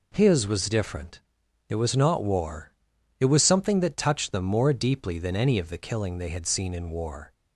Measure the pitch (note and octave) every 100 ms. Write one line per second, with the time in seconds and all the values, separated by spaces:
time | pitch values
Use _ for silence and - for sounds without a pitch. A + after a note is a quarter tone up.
0 | _ - G#3 D#3+ G2+ G#2 - A2 G2+ -
1 | D2+ - _ _ _ _ _ A2 A#2 C3
2 | C#3+ E3+ G2+ F#2+ D#2 D#2 - _ _ _
3 | _ _ C3 D3+ - F#3+ F#3+ G3 F3 -
4 | D3 D3 - G2 F#2 G#2+ C#3 C3+ B2 C3
5 | F#2+ E2+ F2+ F#2+ C3+ A2+ E2 E2+ - A2+
6 | G2 F2 F2 E2+ F2 - F#2 F2 E2+ E2
7 | D#2+ D2 D2+ _ _